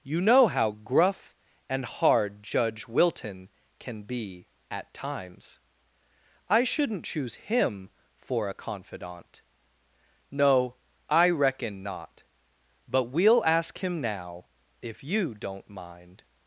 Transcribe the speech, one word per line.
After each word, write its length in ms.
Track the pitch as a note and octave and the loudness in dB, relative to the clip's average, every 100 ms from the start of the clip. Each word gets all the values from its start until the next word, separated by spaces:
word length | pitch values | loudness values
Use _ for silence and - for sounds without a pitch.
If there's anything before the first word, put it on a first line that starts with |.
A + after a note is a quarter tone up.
You 160 | C3 D#3+ | -2 0
know 280 | F#3+ C4 A3 | 4 6 6
how 240 | C3 A2+ | 4 0
gruff 640 | G#2+ G#2+ C#3 F#3 F#3 - _ _ _ _ | 0 0 4 4 0 -18 _ _ _ _
and 180 | C3+ B2 | -6 -6
hard 560 | - D#3+ B2 G#2 G2+ | 2 4 4 2 -6
Judge 460 | G#2+ C3+ A2+ A2 - | -4 0 0 -4 -4
Wilton 640 | A#2 F3 - G#2+ F#2 F#2 _ _ _ | 2 2 0 -10 -10 -16 _ _ _
can 240 | - A2 | -10 -10
be 440 | G#2 B2 G#2 F2+ - _ _ | -6 -6 -6 -10 -18 _ _
at 220 | G2+ - | -10 -10
times. 680 | - C#3+ C3+ F#2 F2+ - - _ _ _ _ _ _ _ _ _ | -10 -8 -8 -10 -14 -18 -20 _ _ _ _ _ _ _ _ _
I 160 | G#3+ | 0
shouldn't 420 | B3 - C#4 G3 G#2+ | 2 0 -2 -2 -4
choose 300 | D#3+ B2+ - | -4 -4 -6
him 540 | - A#3+ D#3 G2+ F#2+ _ _ _ | -2 2 2 -2 -14 _ _ _
for 340 | - B2 G2+ | -4 -2 -2
a 40 | |
confidant." 920 | G2 - G2+ - A2 F2+ F2 - - _ _ _ _ _ _ _ _ _ | -6 -8 -8 -10 -12 -10 -12 -18 -20 _ _ _ _ _ _ _ _ _
"No; 460 | C#3 C#3+ C3 B2+ _ _ _ - | 2 4 4 2 _ _ _ 0
I 200 | D#3 F3 | 4 4
reckon 520 | D#3+ C#3 - A2+ G2 | 4 2 0 -8 -6
not. 400 | G2 F2+ D#2+ - _ _ _ _ _ _ - | -8 -8 -12 -20 _ _ _ _ _ _ -2
But 160 | C3 | -2
we'll 400 | B2 C#3 G3+ A#3 | 0 2 4 6
ask 340 | - E3 E3 - | 4 2 0 -4
him 220 | F#3 E3+ | -4 -2
now 460 | A#2+ G2+ F2 F2 _ _ _ _ | -2 -4 -6 -12 _ _ _ _
if 200 | A#2 G#2+ | -12 -10
you 320 | C3+ G#3 E3 | -4 -2 -2
don't 340 | G#2+ G#2 G2 - | -4 -8 -8 -12
mind." 560 | G2+ F2 F2 F2+ F#2+ _ _ | -12 -12 -14 -18 -20 _ _